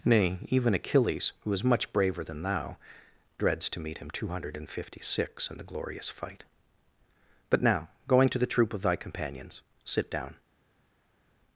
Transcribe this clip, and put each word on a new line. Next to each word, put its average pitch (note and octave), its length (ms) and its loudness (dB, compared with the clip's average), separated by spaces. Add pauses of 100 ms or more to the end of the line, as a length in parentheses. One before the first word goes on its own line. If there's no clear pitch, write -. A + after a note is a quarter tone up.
Nay, F#2+ 360 4 (100)
even B2 240 2
Achilles, F#2+ 680 2
who G#2 120 -2
is F#2+ 100 -2
much B2 300 2
braver F#2+ 300 2
than D#2 180 -6
thou, E2+ 360 -4 (600)
dreads E2+ 320 0
to - 100 -6
meet D#2 200 -6
him D2 100 -10
two F2+ 200 -6
hundred D#2 280 -6 (100)
fifty - 520 -4
six - 320 -2
in - 80 -10
the - 40 -10
glorious E2 460 -6
fight. - 340 -10 (1080)
But B2 100 4
now, F#2+ 280 2 (180)
going C3 220 8
to B2+ 100 -2
the A#2+ 80 2
troop A2+ 260 2
of G2 80 -6
thy F#2 140 4
companions, C#2 680 -8 (220)
sit - 260 0
down. C#2 280 -6 (1200)